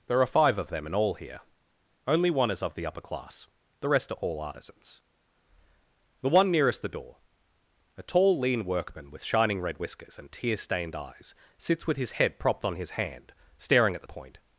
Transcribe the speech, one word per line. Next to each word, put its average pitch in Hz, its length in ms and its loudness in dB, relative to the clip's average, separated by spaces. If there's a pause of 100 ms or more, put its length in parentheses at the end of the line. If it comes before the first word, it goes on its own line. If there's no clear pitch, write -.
There 123 140 4
are 127 60 6
five 147 300 4
of 85 120 -4
them 78 180 -4
in 82 80 -4
all 104 200 4
here. 67 240 -12 (680)
Only 170 220 2
one 131 220 4
is - 120 -2
of 87 100 -2
the 85 120 -6
upper - 160 -6
class, - 460 -10 (320)
the 143 100 -2
rest 139 220 2
are 92 60 -4
all 80 240 -4
artisans. - 600 -12 (1200)
The 131 80 0
one 185 220 6
nearest 147 300 2
the 101 80 -4
door 64 280 -10 (800)
a 98 60 -14
tall, 185 360 4
lean 123 260 2
workman 82 460 -4
with 76 120 -14
shining 110 360 2
red 87 220 -4
whiskers - 360 -8
and - 140 -16
tear 117 260 -2
stained 85 380 -4
eyes - 380 -12 (240)
sits - 280 -2
with 156 120 -2
his 131 160 -6
head - 260 0
propped - 240 0
on 92 140 -2
his 87 140 -8
hand, 78 420 -8 (240)
staring 113 380 4
at 82 60 -8
the - 60 -18
point. - 340 -16 (180)